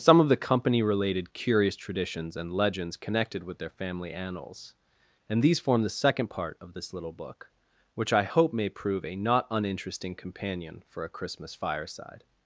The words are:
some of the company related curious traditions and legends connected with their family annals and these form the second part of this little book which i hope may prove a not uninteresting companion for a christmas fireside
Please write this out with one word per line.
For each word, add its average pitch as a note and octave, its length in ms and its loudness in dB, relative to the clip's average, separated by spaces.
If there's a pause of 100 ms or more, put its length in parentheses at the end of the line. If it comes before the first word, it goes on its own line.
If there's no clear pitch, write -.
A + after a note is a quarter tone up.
some E3 180 10
of D3+ 100 6
the C3 60 8
company B2 460 2
related G2 500 0
curious G#2 440 2
traditions E2+ 600 -6
and E2+ 160 -6
legends F#2 460 0
connected G#2+ 460 -2
with F2 160 -10
their E2 100 -8
family F2+ 420 -8
annals - 640 -10 (560)
and A2+ 140 2
these D#3+ 160 6
form A#2+ 240 4
the G2+ 80 0
second - 400 0
part E2 280 -8
of F2 140 -16
this - 180 -12
little E2 200 -8
book E2 400 -16 (420)
which A2 180 -2
i G#2 120 6
hope E3 280 4
may G#2+ 160 0
prove G2 380 -4
a E2+ 100 -8
not A2+ 360 2
uninteresting F#2+ 640 -4
companion F2 720 -8
for - 160 -10
a E2 40 -6
christmas - 460 -10
fireside - 720 -8 (220)